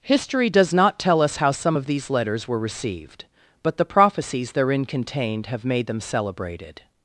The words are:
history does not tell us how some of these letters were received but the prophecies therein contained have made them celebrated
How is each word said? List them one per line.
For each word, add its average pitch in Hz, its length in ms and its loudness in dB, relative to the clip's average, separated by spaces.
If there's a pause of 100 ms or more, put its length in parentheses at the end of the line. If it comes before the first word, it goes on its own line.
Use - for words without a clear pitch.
history 262 480 0
does 180 240 4
not 180 240 4
tell 165 240 2
us 147 160 0
how 143 140 2
some 160 260 0
of 135 120 -2
these 143 220 -4
letters 113 380 -2
were 120 120 -2
received 104 680 -8 (380)
but 160 140 -2
the 170 80 2
prophecies 165 680 2
therein 139 320 2
contained 117 640 -4
have 123 180 -8
made 123 240 0
them 113 140 -4
celebrated 90 840 -6 (220)